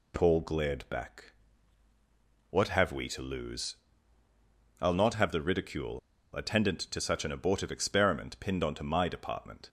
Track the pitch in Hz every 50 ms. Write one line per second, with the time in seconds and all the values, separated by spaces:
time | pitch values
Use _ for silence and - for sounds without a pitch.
0 | _ _ - - 90 87 80 82 82 - 80 78 76 73 71 64 - _ - 60
1 | 58 - _ - - - _ _ _ _ _ _ _ _ _ _ _ _ _ _
2 | _ _ _ _ _ _ _ _ _ _ - 92 92 - 90 95 90 76 73 67
3 | 64 - - - 65 67 67 64 60 58 60 64 - - - _ _ _ _ _
4 | _ _ _ _ _ _ _ _ _ _ _ _ _ _ _ _ - 90 87 90
5 | 104 117 113 107 104 85 - 82 73 87 92 92 - - - 76 65 58 58 62
6 | _ _ _ _ _ _ - 71 - - - 110 107 98 82 - - - - 85
7 | - - 85 - - 80 71 67 - 90 98 - 92 80 - - - - - 98
8 | 104 98 80 64 55 64 - _ - - 95 90 85 76 73 - 76 71 78 87
9 | 90 85 - - - - 55 - - 52 52 - - -